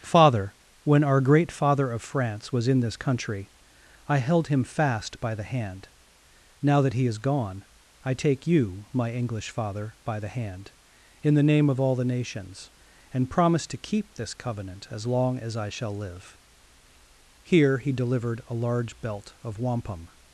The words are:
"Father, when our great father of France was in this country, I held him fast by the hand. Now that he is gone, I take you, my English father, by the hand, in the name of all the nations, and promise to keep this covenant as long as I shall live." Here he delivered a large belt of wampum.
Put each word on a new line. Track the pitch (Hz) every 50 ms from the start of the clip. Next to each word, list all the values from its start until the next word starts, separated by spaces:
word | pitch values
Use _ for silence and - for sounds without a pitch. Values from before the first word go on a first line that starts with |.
| -
"Father, | - - 170 160 147 120 104 98 104 - _ _ _ _ - _
when | 147 147 143 151
our | 143 135 135
great | 135 131 147 156 175 -
father | - - 151 143 143 135 139 123
of | 117 113
France | - - - 143 123 113 104 104 - -
was | - 120 113
in | 127 135 127
this | 120 113 -
country, | - - 143 127 120 - - 107 98 98 - _ _ _ _ _ _ - - - - -
I | - 147
held | 139 117 131 175 170 151
him | - 143 135 123
fast | - - - 156 139 120 107 - - - -
by | - 113 110
the | 104 104
hand. | - 135 127 110 98 92 95 107 - - _ _ _ _ _ _ _ _ _ _ _ _ _
Now | - 143 143 143
that | 135 135 107
he | 123 131
is | 120 110
gone, | 107 110 135 143 143 117 95 92 98 - _ - _ _ _ _ _
I | - 131 127
take | - - 151 135 127 -
you, | 160 175 160 120 95 90 98 107 - -
my | 127 117 117
English | 117 123 120 117 120 107 - -
father, | - - 113 104 98 104 104 110 - _ _
by | 123 110
the | 107 104 101
hand, | - 123 113 101 92 92 104 - _ _ _ _ _ _ _ _ _ _
in | - 151 147
the | 147 143
name | 151 151 151 147
of | 143 135 127
all | 135 131 131
the | 123 123
nations, | 123 123 123 120 - - 110 95 92 95 - - - _ _ - - _ - - _
and | - 127 127 127
promise | - 185 170 170 170 151 -
to | - -
keep | - - - - 220 202 - _
this | - 113 - -
covenant | - - 123 110 104 98 95 90 98 - -
as | 117 107 107
long | 120 123 123 127 127 127
as | 127 113 117 110
I | 117 104
shall | 104 - - 120 107 104
live." | 101 107 92 87 90 - - - - _ _ _ _ _ _ _ _ _ _ _ - - _ _ _ _ _ _ _
Here | _ - 185 165 143 135 135
he | 123 - 143
delivered | 131 123 123 120 131 123 113 120 113 117 -
a | - 120
large | 117 117 120 120 120 120 110 - -
belt | - 113 104 101 - - - _ -
of | 120 104
wampum. | 104 123 123 120 117 - - 98 82 82 82 _ _ _ _